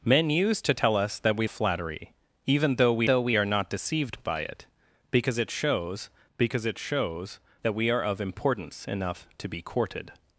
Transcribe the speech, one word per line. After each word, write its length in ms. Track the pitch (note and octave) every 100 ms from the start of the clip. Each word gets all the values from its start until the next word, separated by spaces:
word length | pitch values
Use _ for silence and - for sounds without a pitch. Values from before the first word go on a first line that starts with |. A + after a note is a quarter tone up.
Men 280 | A2+ C#3 D#3+
use 320 | D#3 G3+ A3
to 100 | -
tell 220 | D3 A#2
us 240 | G#2 G#2 -
that 180 | A2 G#2+
we 100 | A2
flattery 640 | - G#2 F2 E2+ D#2 - _ _ _ -
even 280 | C#3+ D3 B2
though 180 | B2
we 160 | A2+
though 180 | A#2 B2+
we 160 | B2 A2
are 80 |
not 260 | G2+ G#2 F#2+
deceived 540 | G2 - D#3 C3+ -
by 160 | - D#2+
it, 260 | - - - _ _ _ _
because 280 | B2 C3 A#2
it 120 | A2
shows 580 | - D3+ A2 E2+ G2 - _ _ -
because 300 | A#2 B2
it 120 | A2 G2+
shows 600 | - C#3+ G2 E2 F#2+ - _ _
that 120 | A2+
we 160 | G#2 A2+
are 120 | A#2+
of 160 | G2 G2
importance 720 | G2 - C#3+ A2+ D#2 - -
enough 380 | G#2 F#2 F2 - -
to 100 | G2
be 140 | F2
courted. 500 | - B2 A2+ E2 - - _